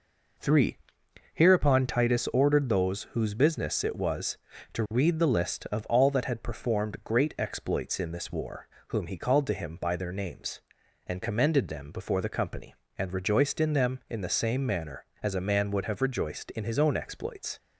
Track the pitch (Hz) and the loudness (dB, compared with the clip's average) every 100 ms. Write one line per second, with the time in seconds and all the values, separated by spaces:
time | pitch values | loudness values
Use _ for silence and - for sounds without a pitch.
0 | _ _ _ _ - 151 95 - - _ | _ _ _ _ 2 4 4 -2 -20 _
1 | _ - _ - 170 180 147 131 127 - | _ -20 _ 4 6 8 6 4 2 2
2 | 120 123 - 127 143 147 131 98 92 98 | 2 2 2 4 4 4 4 2 2 0
3 | - 117 107 104 151 151 76 - - 101 | -4 -2 -2 2 2 2 -4 -2 -2 0
4 | 87 78 - - _ - - - 107 117 | -2 -2 -6 -8 _ -20 -8 -4 0 2
5 | 156 160 165 98 87 - - 107 - 120 | 2 2 2 2 0 -4 -4 -4 0 4
6 | 139 135 120 117 - - 123 107 107 - | 4 2 -2 -4 -4 -4 -2 0 -2 -6
7 | - 117 151 - - - - 82 65 - | 0 2 2 -2 -6 -4 -2 -2 -2 -4
8 | 82 85 - 85 64 - - - _ 107 | -4 -6 -6 -6 -6 -10 -14 -20 _ -4
9 | 82 87 - 139 135 95 82 82 85 87 | -4 -6 0 0 0 -4 -4 -4 -4 -2
10 | 90 98 95 55 - - _ _ _ _ | -4 -4 -6 -8 -12 -14 _ _ _ _
11 | - 90 - 104 147 151 87 76 71 87 | -8 -4 -2 0 2 2 0 -8 -8 -10
12 | - 95 107 - 95 - 57 _ _ - | -2 -2 0 -2 -4 -4 -10 _ _ -8
13 | 92 92 92 107 143 - 156 147 123 131 | -4 -4 0 2 2 0 0 2 0 -2
14 | _ 113 90 - 113 127 135 92 78 67 | _ -6 -2 -2 0 0 0 -2 -4 -10
15 | _ _ 107 92 95 101 101 101 104 101 | _ _ -2 -2 0 0 2 0 -2 -2
16 | 135 117 78 - - - 104 113 151 98 | -2 0 -4 -4 -8 -6 -2 2 2 0
17 | - - - - - - _ | -4 -8 -8 -6 -12 -12 _